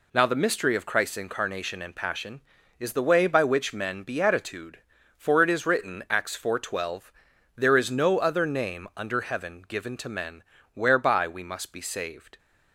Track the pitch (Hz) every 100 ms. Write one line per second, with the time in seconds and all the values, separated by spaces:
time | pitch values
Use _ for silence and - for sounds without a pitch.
0 | _ 123 123 127 208 - 147 107 - 110
1 | 101 - 95 - 104 95 90 95 87 -
2 | 92 85 101 131 _ _ _ _ 120 135
3 | 127 170 180 160 143 135 - 107 95 95
4 | 98 131 202 165 - 90 82 - _ _
5 | _ _ - 151 165 170 160 175 98 90
6 | - 107 - - 117 117 - 92 87 90
7 | - _ _ _ _ - 131 135 113 127
8 | 165 190 165 170 165 139 107 87 92 -
9 | 107 123 - 113 90 87 - 107 120 123
10 | 123 101 82 82 _ _ _ - 117 131
11 | 127 107 85 87 87 92 - 92 - 98
12 | 82 78 - - _ _ _